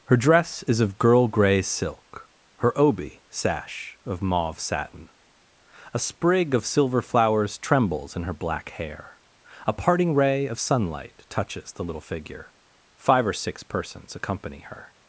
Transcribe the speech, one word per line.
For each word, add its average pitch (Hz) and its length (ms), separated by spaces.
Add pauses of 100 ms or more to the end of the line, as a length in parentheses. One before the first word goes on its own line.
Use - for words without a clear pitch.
Her 127 120
dress 160 480
is 113 140
of 104 180
girl 120 300
gray 98 340
silk, - 680 (300)
her 120 180
obi 143 520
(sash) - 760
of 90 160
mauve 87 380
satin; 78 500 (840)
a 120 60
sprig 170 560
of 113 100
silver 127 360
flowers 110 580
trembles 82 560
in 90 80
her 82 100
black 78 360
hair; - 500 (480)
a 127 60
parting 175 420
ray 139 320
of 117 120
sunlight 85 680
touches - 440
the - 100
little 80 180
figure; 80 520 (420)
five 127 320
or 92 60
six - 280
persons - 540
accompany 78 460
her. - 340 (140)